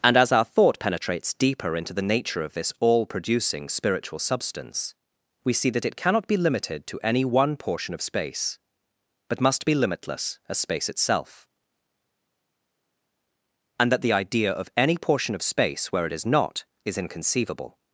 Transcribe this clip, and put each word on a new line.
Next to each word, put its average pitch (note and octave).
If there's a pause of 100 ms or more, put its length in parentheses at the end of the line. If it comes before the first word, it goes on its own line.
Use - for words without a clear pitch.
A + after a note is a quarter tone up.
And A#2+
as B2
our A#2
thought F#3
penetrates F2+
deeper C3
into E2+
the G2
nature G2+
of D#2
this -
all A#2
producing F#2+
spiritual F2
substance - (480)
we B2
see B2+
that A#2
it A2+
cannot G3
be G#3
limited C3
to -
any B2
one C3+
portion F2
of D#2
space, - (680)
but A#2+
must C3
be D#3
limitless F#2+ (100)
as -
space -
itself, - (2250)
and A#2+
that B2
the A#2
idea G2+
of F#2
any D3+
portion C3
of F#2
space -
where F2
it D#2+
is D#2+
not B2+ (180)
is G2+
inconceivable. E2 (140)